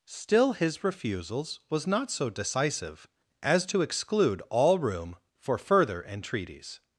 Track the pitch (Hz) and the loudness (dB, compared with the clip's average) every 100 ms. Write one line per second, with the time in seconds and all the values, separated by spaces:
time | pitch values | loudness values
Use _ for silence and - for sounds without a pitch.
0 | _ - - 214 269 220 165 156 190 180 | _ -16 2 4 4 2 -2 0 -4 -2
1 | 117 95 82 120 156 - _ 156 160 202 | -4 -4 -4 -6 -6 -12 _ -4 0 -2
2 | 269 - 127 104 101 127 147 - 82 78 | -2 -4 -4 -2 -4 0 0 -2 -8 -10
3 | - _ _ _ 139 180 180 196 151 - | -20 _ _ _ 2 2 2 0 0 -4
4 | - 214 156 95 - 113 147 185 127 90 | -2 2 4 2 -2 4 4 4 0 -4
5 | 85 87 _ _ - 127 - 196 147 87 | -8 -14 _ _ -4 -4 4 4 4 -2
6 | 101 101 - 113 87 71 - - _ | -8 -10 -6 -6 -6 -12 -16 -18 _